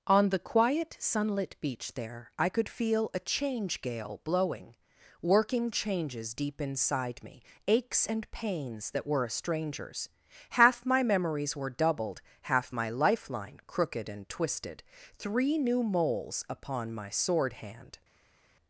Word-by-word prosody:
On 200 0 +7
the 190 -1 +1
quiet 250 - +2
sunlit 210 -3 0
beach 135 -6 -4
there, 120 -2 -9
I 180 - +4
could 225 +3 0
feel 220 -2 0
a 185 - -1
Change 240 - -1
Gale 115 -5 -6
blowing, 180 -7 -1 0.5
working 220 +6 +3
changes 155 - -2
deep 145 +4 -5
inside 130 -3 0
me, 120 - -17 0.2
aches 235 +4 +4
and 220 0 -4
pains 140 - -5
that - - -3
were 140 -4 +2
a - - -8
stranger's. 155 +3 -4 0.4
Half 240 0 +8
my 260 0 +4
memories 165 - +1
were 135 -1 -4
doubled, 150 -4 0 0.2
half 125 -1 +1
my 115 -2 -1
lifeline 125 - 0
crooked - - -2
and 100 -1 -11
twisted, 165 -2 -3 0.3
three 255 +9 +1
new 245 -4 +2
moles 180 -8 0
upon 120 -4 -5
my 105 -3 -8
sword 135 - +2
hand. 105 -4 -14
165 Hz, 140 wpm, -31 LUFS, -, 0.5 s, Half